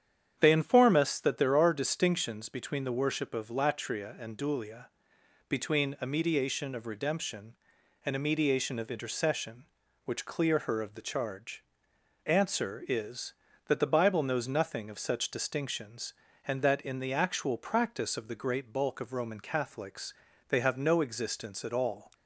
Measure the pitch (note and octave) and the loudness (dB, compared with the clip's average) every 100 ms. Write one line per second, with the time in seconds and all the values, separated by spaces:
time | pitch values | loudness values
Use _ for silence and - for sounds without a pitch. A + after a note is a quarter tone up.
0 | _ _ _ _ D#3 D#3+ D#3+ B3 B3 D#3+ | _ _ _ _ 8 8 6 8 10 8
1 | C#3+ - D3+ C3 C3+ C#3+ E3+ C#3+ B2+ - | 4 2 0 4 4 6 6 4 -2 2
2 | F3+ E3+ - G#2+ - B2+ - C#3 C3 B2 | 2 2 -4 -6 -8 -10 -6 -4 -2 0
3 | C3+ - C3+ A#2 A2 A#2+ D3 - - A2 | 0 -2 -4 -4 -4 0 0 0 -4 -4
4 | G2+ C3+ A2+ G#2+ C#3+ C#3 G#2+ A2+ B2+ _ | -6 -10 -10 -6 -4 -2 -6 -12 -18 _
5 | _ _ _ _ _ C3+ - D3+ C#3 C#3+ | _ _ _ _ _ -6 0 0 0 -2
6 | C3 D3 E3 D3+ C3+ - C#3 B2 A2+ G#2+ | -4 0 2 0 0 -4 -6 -6 -8 -4
7 | C#3 D#3+ - G#2 A2 - _ _ _ _ | -4 -4 -6 -10 -14 -20 _ _ _ _
8 | - C3+ D3 D#3 D3 C3+ - A#2+ A2 A2+ | -6 -2 0 2 2 2 0 -6 -6 -8
9 | A2+ - D#3+ D3 A2+ A#2 - _ _ _ | -8 -2 0 0 -6 -14 -20 _ _ _
10 | - A#2+ - - E3 D#3 - A2 G#2 A2 | -6 -6 -6 -2 2 2 0 -4 -4 -10
11 | - C#3+ A2+ G2 A2+ - _ _ _ _ | -6 -4 -4 -6 -14 -16 _ _ _ _
12 | _ _ - F3+ G3 - G2+ A2+ - A#2+ | _ _ 2 2 2 -2 -4 -4 -2 -2
13 | G#2+ B2 - _ _ _ - C#3+ C#3+ D#3 | -2 -10 -14 _ _ _ -2 0 4 4
14 | F#3+ F#3 C3+ B2+ A#2+ C#3+ D#3+ B2+ G#2 G#2 | 4 2 0 -2 0 -2 -2 -4 -8 -8
15 | - A#2+ - - - D3+ C3+ - G#2+ A#2 | -4 -2 -4 -6 -6 -6 -6 -8 -12 -12
16 | - _ _ _ - C3+ C#3 C#3+ C#3+ C3 | -14 _ _ _ -6 0 2 2 -2 -6
17 | C3 C3+ F3+ - C#3+ A#2 - A3+ A#3 - | -4 -2 -2 -2 -2 -4 0 0 0 -4
18 | A2 - A2 A2+ C3 B2+ B2 B2 C#3 - | -4 -6 -8 -6 -4 -4 -4 -2 -2 -4
19 | A#2 B2+ A#2 G#2+ - D#3 C#3 - G2 - | -6 -4 -6 -8 -4 -4 -2 -8 -10 -10
20 | - - _ _ _ B2+ C3 B2+ D3 E3+ | -14 -14 _ _ _ 2 2 2 2 2
21 | C3+ G#2+ A2 - A2 F#2+ A#2 B2 B2 G2+ | 0 -4 -6 -6 -10 -8 -4 -2 -2 -4
22 | - _ | -14 _